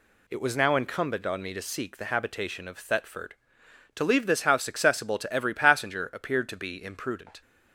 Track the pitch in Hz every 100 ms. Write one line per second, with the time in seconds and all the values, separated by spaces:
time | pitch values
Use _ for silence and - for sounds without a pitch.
0 | _ _ _ - 127 123 139 143 120 -
1 | 156 107 101 95 95 95 - - 104 -
2 | 104 120 113 - 95 - 90 90 - 110
3 | - - - - _ _ - - _ -
4 | 151 262 208 160 156 135 - - 156 -
5 | 110 104 - 123 120 113 147 143 104 95
6 | 87 - - 135 120 98 92 92 98 95
7 | 127 107 95 - _ _ _